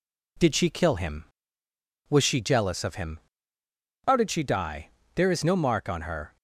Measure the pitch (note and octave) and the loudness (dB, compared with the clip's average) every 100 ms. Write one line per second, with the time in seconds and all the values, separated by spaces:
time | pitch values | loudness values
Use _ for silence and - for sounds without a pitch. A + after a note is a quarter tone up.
0 | _ _ _ - E3+ - F3 - F3 G2 | _ _ _ 2 2 4 0 2 0 0
1 | E2+ D2 - _ _ _ _ _ _ _ | -4 -8 -14 _ _ _ _ _ _ _
2 | _ D3 - C#3 G2+ B2 G2 F2 G2 - | _ 2 4 -2 0 0 0 -4 -8 -6
3 | E2 D#2 _ _ _ _ _ _ _ _ | -10 -10 _ _ _ _ _ _ _ _
4 | - C4 G#3+ E3+ C#3 G#2 E2 D2 - _ | 0 2 2 -2 -2 -2 -2 -8 -14 _
5 | _ - F#3 F3 D3+ F#3+ C#3 G#2+ - F2 | _ 0 0 2 0 0 0 -2 -4 -6
6 | D#2+ D#2+ D#2 _ | -6 -8 -10 _